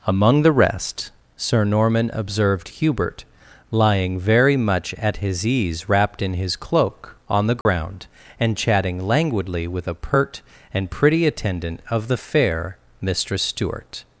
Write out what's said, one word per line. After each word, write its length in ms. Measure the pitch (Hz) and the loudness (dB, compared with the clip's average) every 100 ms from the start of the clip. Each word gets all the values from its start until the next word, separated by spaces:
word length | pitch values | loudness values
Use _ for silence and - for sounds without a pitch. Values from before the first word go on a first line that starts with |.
| - | 0
Among 340 | 95 104 147 | 4 4 6
the 100 | 156 | 4
rest 600 | 139 92 - - - - _ _ - | 4 2 2 -10 -12 -14 _ _ -12
Sir 260 | - 120 | -2 0
Norman 460 | 104 107 110 113 117 | 2 2 2 2 -2
observed 560 | - 98 101 101 95 - | -4 -6 0 2 0 -4
Hubert, 560 | - 156 110 87 - - _ - - _ | -2 -2 0 -4 -6 -20 _ -20 -20 _
lying 500 | 113 107 98 92 92 | 2 4 4 0 -2
very 380 | 95 113 135 139 | 2 4 4 2
much 380 | 107 92 - 90 | 0 0 -2 -4
at 180 | 107 - | -4 -2
his 280 | 101 90 | -4 -2
ease 420 | 107 131 90 80 - | -2 0 -2 -4 0
wrapped 360 | 101 104 - | 2 2 -2
in 100 | 98 | -4
his 220 | 90 95 | -4 -4
cloak, 600 | - - 165 104 - - - - | -6 -2 0 0 -4 -20 -20 -2
on 180 | 101 107 | 0 2
the 80 | |
ground, 520 | 120 107 90 82 95 - _ - - | 0 0 0 -4 -10 -18 _ -20 -2
and 180 | 113 107 | -2 0
chatting 480 | - 101 92 90 | 2 2 0 -4
languidly 600 | 95 127 165 110 90 87 85 | 0 0 2 -2 -2 -4 -4
with 200 | 90 87 | -4 -6
a 60 | |
pert 480 | 85 - 139 139 - - - - | -8 -2 0 0 -8 -20 -20 -6
and 180 | 101 95 | -6 -6
pretty 360 | - 147 165 160 | 2 2 4 0
attendant 540 | - 104 90 82 82 - | 0 -4 -4 -6 -8 -4
of 160 | 117 110 | -4 -2
the 100 | 123 | -4
fair 600 | - 156 113 82 82 - _ _ | 0 0 2 0 -6 -12 _ _
Mistress 440 | 95 90 - 98 | -4 -2 -4 -4
Stuart. 640 | - - 95 - - - - _ | -4 -4 -4 -6 -12 -20 -20 _